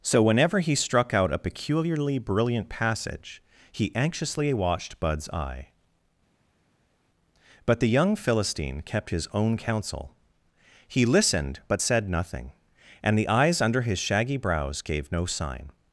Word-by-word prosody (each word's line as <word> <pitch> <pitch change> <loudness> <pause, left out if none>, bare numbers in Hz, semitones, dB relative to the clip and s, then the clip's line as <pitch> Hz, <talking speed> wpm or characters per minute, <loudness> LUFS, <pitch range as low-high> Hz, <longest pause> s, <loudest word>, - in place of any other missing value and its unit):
So, 110 +1 +5
whenever 155 - +5
he 165 -4 0
struck 125 -3 +2
out 95 -1 +3
a - - 0
peculiarly 150 - -2
brilliant 115 0 -1
passage, 115 -2 -4 0.3
he - - -2
anxiously 150 +2 -1
watched 90 -7 -2
Bud's 75 -2 -3
eye. 70 -6 -7 2.0
But 120 -1 +3
the 120 - +4
young 160 - +4
Philistine 80 - -1
kept 105 +4 -5
his 85 -3 -3
own 110 +2 +1
counsel. 110 -3 -5 0.7
He 125 -2 +2
listened, 120 - +3
but - - +1
said 115 -5 +2
nothing, 80 -7 -5 0.5
and 105 +1 +3
the 110 - +1
eyes 140 +8 +4
under 115 +4 +3
his 115 -7 -2
shaggy 110 +10 +1
brows 75 - -2
gave 75 -2 -5
no 85 0 -2
sign. 90 - -5
110 Hz, 140 wpm, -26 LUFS, 90-130 Hz, 2.0 s, So